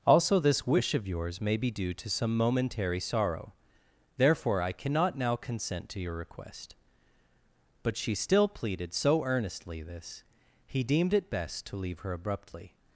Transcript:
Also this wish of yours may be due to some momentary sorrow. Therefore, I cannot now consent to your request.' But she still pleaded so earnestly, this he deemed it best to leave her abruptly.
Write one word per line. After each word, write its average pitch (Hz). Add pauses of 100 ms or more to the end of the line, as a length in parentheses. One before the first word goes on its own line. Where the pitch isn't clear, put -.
Also 170
this 143
wish 123
of 107
yours 85
may 107
be 120
due 95
to -
some 113
momentary 113
sorrow. 95 (640)
Therefore, 127
I 90
cannot 147
now 120
consent 110
to -
your 87
request.' - (1080)
But 113
she -
still 202
pleaded 90
so 147
earnestly, 107
this 82 (440)
he 131
deemed 165
it 202
best 85
to -
leave 92
her 95
abruptly. 90 (220)